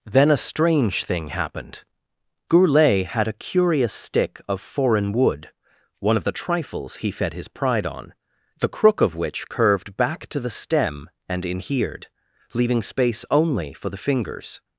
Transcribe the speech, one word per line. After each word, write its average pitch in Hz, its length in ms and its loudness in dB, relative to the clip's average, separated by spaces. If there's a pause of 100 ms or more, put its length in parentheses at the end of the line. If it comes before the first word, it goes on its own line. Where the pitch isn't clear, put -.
Then 135 260 4
a 143 60 6
strange 156 680 0
thing 82 240 -4
happened. 76 560 -8 (640)
Gourlay 151 560 6
had 110 240 -2
a 107 100 -6
curious 165 540 0
stick - 560 -2
of 98 120 -2
foreign 107 520 0
wood 101 380 0 (500)
(one 110 160 2
of 98 80 0
the 101 160 -4
trifles 117 640 -6
he 101 80 0
fed 85 220 -4
his 82 160 -8
pride 120 360 -2
on) 69 280 -10 (460)
the - 120 -2
crook - 300 4
of 87 120 2
which 82 360 -6
curved 101 480 0
back 139 300 -2
to 139 120 -4
the 120 100 -6
stem 80 600 -2 (180)
and 90 160 -4
inhered, 92 640 -4 (480)
leaving 120 280 2
space 123 480 0
only 135 440 0
for - 160 -6
the 92 140 -10
fingers. 101 580 -4 (160)